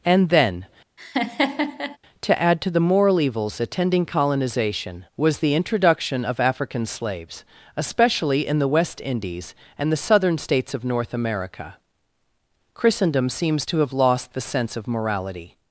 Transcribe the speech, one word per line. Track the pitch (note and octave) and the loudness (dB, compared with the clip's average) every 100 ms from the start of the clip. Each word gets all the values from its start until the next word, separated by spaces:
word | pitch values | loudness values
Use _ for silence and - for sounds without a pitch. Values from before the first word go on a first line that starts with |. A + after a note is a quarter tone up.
And | F3 F#3 F3+ | 4 4 6
then, | E3 A2+ F2+ F#2 _ _ _ - B3+ A#3 - C4+ - C#4+ - C#4+ - _ _ | 4 4 0 -12 _ _ _ -6 -4 -4 -2 -2 0 -6 -6 -12 -12 _ _
to | - - | 0 2
add | E3+ E3+ | 4 2
to | F#3+ | 0
the | E3+ | 2
moral | E3+ F#3+ G3+ F#3 | 4 4 4 4
evils | C#3+ A2+ G#2+ - | 2 0 -4 -2
attending | A#2 - F3+ F3+ E3+ | -4 0 0 2 0
colonization, | E3+ C#3+ C#3 C3 B2 G#2+ G2+ G2 F2 - - | 0 0 2 0 0 -2 -4 -8 -12 -14 0
was | D#3 D3 | 0 2
the | D3+ | 0
introduction | D3 F3+ G#3+ F3+ D#3 - B2+ A#2+ | 0 0 2 4 2 -2 -4 -2
of | B2+ | 0
African | B2+ - C3+ B2 A2 | 0 0 -6 -4 -6
slaves, | - A2+ F2+ E2 - - - - - | -6 -6 -6 -10 -18 -20 -20 -12 -8
especially | D#3 - A#3 - D3+ C#3 - | -6 2 2 2 0 0 0
in | D3+ | 0
the | C#3 | 2
West | D3+ F3 - | 2 0 -6
Indies | C3 A#2+ F#2+ F2 - - - - | -6 -4 -4 -8 -12 -18 -20 -4
and | D3+ | -2
the | D#3 | -2
Southern | - G#3+ F3+ D#3+ | 4 4 4 -2
States | - C3+ - | 0 0 0
of | B2 | -6
North | B2 A#2+ A#2 | -2 -2 -2
America. | A#2+ A#2 G#2 F#2 - D2+ - _ _ _ _ _ _ _ _ _ | -2 -2 -2 -6 -10 -14 -16 _ _ _ _ _ _ _ _ _
Christendom | - A#3 - F3+ C#3 B2+ | 0 0 2 0 2 0
seems | - E3 D3+ - | -2 -2 0 0
to | D#3+ | -2
have | C#3+ | 0
lost | C3+ B2+ B2+ - | 2 2 2 -2
the | C3 | -8
sense | - C3+ A#2 A#2 | -4 -4 -4 -6
of | A2 | -4
morality. | A2+ A2 G2+ F#2+ F2+ E2 _ _ | -2 -2 -2 -4 -10 -14 _ _